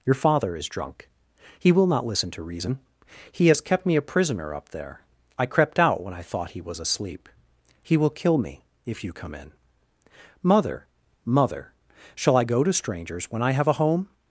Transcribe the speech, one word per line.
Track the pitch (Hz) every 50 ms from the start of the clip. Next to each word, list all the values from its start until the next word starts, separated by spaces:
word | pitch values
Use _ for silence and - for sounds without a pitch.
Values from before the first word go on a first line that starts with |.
| _
Your | 131 131
father | - - 156 151 143 117 95 85
is | 80 78
drunk. | - - 92 71 67 - - - _ _ _ _ _ _ _ - - - _
He | - 180
will | 170 190 190
not | 180 160 123 120
listen | 117 104 - - 87
to | - -
reason. | 80 82 85 85 - - 131 131 _ _ _ _ _ _ - - - -
He | _ - 175
has | 165 156 -
kept | - - 190 180 -
me | 185 165
a | 147
prisoner | 139 - - 180 185 151 120 87 78 76 73
up | 71 _ _
there. | - 80 73 69 71 - _ _ _ _ _ _ _
I | - 127
crept | 131 - - 151 - -
out | - 170 151 98 90
when | 90 98 90
I | 87 87
thought | - - 92 85 -
he | - 90
was | 85 87 85 82
asleep. | 80 - - - 104 92 80 - _ - _ _ _ _ _ _ _ _ _ _ _
He | - 165
will | 151 151 147
kill | 147 - - 180 165
me, | 143 101 71 67 - _ _ _ _ _
if | 120 110 - -
you | 90 -
come | - - - 76
in." | 71 71 71 _ _ _ _ _ _ _ _ _ _ _ _ _ - - - _ _
Mother, | - 180 196 214 165 95 64 64 - _ _ _ _ _ _ _ _
mother, | 117 123 143 135 - 76 69 - - _ _ _ _ _ - - - _
shall | - - 151 127
I | 127 117
go | 117 117 120 147
to | 190 175
strangers | - - - 98 85 85 - 82 87 -
when | - 110 110 120
I | 131
have | 131 139 147
a | 151 147
home? | - 156 156 165 175 190 - _ _ _ _